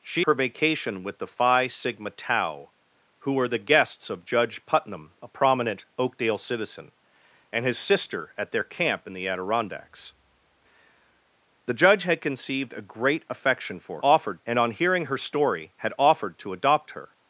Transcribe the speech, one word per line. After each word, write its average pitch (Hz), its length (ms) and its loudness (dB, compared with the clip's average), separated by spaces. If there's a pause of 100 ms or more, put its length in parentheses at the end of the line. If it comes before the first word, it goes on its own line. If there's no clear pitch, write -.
She - 240 -2
her 160 140 4
vacation 127 680 -2
with 98 160 -8
the 95 80 -6
Phi 127 400 2
Sigma 107 440 -6
Tau, 82 600 -4 (480)
who 139 140 -4
were 127 160 0
the 120 100 -2
guests 135 500 2
of 90 160 -8
Judge 117 400 0
Putnam, 98 560 -2
a 123 60 -16
prominent 120 580 0 (140)
Oakdale 117 400 0
citizen, 110 540 -8 (580)
and 117 140 -2
his 123 120 0
sister - 600 -2
at 104 160 -6
their 110 100 -2
camp 135 440 -4
in 95 60 -12
the 92 140 -6
Adirondacks. 92 840 -4 (1500)
The - 80 -2
judge 180 320 6
had 175 160 0
conceived 135 520 -4
a 110 80 -10
great 127 480 -2
affection 120 500 -2
for - 220 -10
offered, 139 440 4
and 120 120 0
on 117 140 4
hearing 175 340 0
her 131 120 -4
story 107 600 0
had 107 200 -4
offered 135 420 4
to 98 140 -8
adopt 139 380 2
her. - 240 -16 (140)